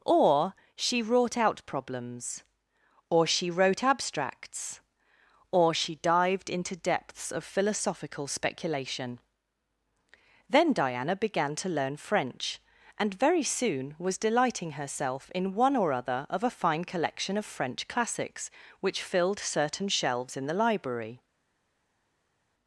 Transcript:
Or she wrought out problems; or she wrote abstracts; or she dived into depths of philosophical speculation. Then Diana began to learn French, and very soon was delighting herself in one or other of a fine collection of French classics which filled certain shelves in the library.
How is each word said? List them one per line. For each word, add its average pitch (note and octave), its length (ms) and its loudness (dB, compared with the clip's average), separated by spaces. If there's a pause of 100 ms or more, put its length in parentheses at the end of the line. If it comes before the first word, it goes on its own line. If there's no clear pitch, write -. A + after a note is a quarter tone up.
Or F#3 500 4 (200)
she - 260 0
wrought A#3+ 360 2
out A3 300 2
problems; B2 760 -8 (680)
or E3 160 6
she F3 240 0
wrote F#3+ 320 4
abstracts; - 960 -2 (720)
or E3 240 6
she - 200 -4
dived F3+ 540 2
into F3+ 260 -4
depths - 560 -4
of D#3 120 -6
philosophical G3 840 -2
speculation. C3+ 920 -6 (1300)
Then D4+ 240 6
Diana C3+ 420 0
began E3 420 -2
to - 120 -6
learn C#3+ 280 0
French, - 600 -2 (380)
and G3+ 160 0
very D4 300 4
soon D3+ 560 -2
was F#3 180 -2
delighting A3+ 540 0
herself C#3 640 -6
in F#3 180 0
one B3+ 220 4
or F#3 180 2
other B2+ 380 -2
of F#3 120 -2
a A#3+ 120 0
fine E3 280 2
collection F3 540 -2
of G#3+ 80 -4
French - 420 -6
classics - 600 -4 (300)
which - 240 -4
filled F#3 340 0
certain D#3 500 -2
shelves C3 480 -2
in C3+ 120 -4
the E3 120 -2
library. B2 640 -2 (1500)